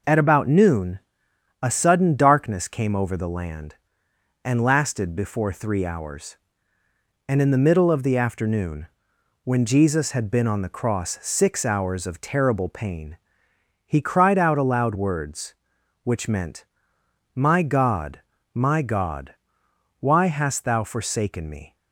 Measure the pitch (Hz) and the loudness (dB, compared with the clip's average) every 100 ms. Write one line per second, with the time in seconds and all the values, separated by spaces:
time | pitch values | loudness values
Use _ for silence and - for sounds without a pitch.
0 | - 156 151 147 107 160 214 117 90 92 | 4 4 4 4 4 6 6 4 -2 -8
1 | _ _ _ _ _ _ 127 - 170 180 | _ _ _ _ _ _ -4 0 4 4
2 | 180 131 139 143 - 95 - - 107 101 | 4 4 6 6 2 -6 -6 -4 -2 -2
3 | 95 92 87 87 87 78 76 - _ _ | -2 -4 -4 -6 -8 -10 -14 -18 _ _
4 | _ _ _ _ 127 120 120 139 143 - | _ _ _ _ -4 0 2 2 0 -4
5 | 90 85 101 120 104 87 107 101 90 85 | -6 -4 -6 -4 -4 -4 -4 -2 -4 -6
6 | 78 73 - - _ _ _ _ _ _ | -10 -12 -16 -20 _ _ _ _ _ _
7 | _ _ - 139 139 131 147 170 175 151 | _ _ -2 2 2 4 4 4 4 2
8 | 131 123 120 - 110 110 87 76 78 _ | 0 0 0 -2 -2 0 -2 -6 -12 _
9 | _ _ _ _ - 127 113 139 156 160 | _ _ _ _ -2 0 2 4 4 2
10 | 143 127 107 120 117 104 92 - 120 98 | -2 -4 -2 0 0 -2 -6 -4 -2 -2
11 | 87 - - - 196 - 120 101 92 92 | -6 -10 -8 0 0 0 -2 -2 -2 -4
12 | 90 82 - 143 131 101 90 - 107 85 | -6 -10 -6 0 0 0 -4 -6 -8 -8
13 | 76 82 _ _ _ _ _ _ _ 151 | -12 -18 _ _ _ _ _ _ _ -2
14 | - 185 185 196 165 147 135 120 120 98 | 0 2 4 4 2 2 2 2 0 -2
15 | 98 87 76 76 - _ _ _ _ _ | -2 -2 -6 -12 -16 _ _ _ _ _
16 | 123 117 - 101 85 - _ _ _ _ | -4 -4 -2 -4 -4 -10 _ _ _ _
17 | _ _ _ - 143 175 147 135 127 95 | _ _ _ -2 2 2 2 2 2 0
18 | 73 67 _ _ _ 120 131 156 123 104 | -6 -14 _ _ _ -2 0 0 0 -2
19 | 87 71 67 _ _ _ _ _ _ _ | -2 -6 -12 _ _ _ _ _ _ _
20 | 131 160 185 147 143 - - 113 107 117 | 2 2 2 0 -4 -2 -2 -2 -2 -6
21 | - - 104 - 80 73 73 _ _ | -4 -4 -4 -4 -10 -12 -16 _ _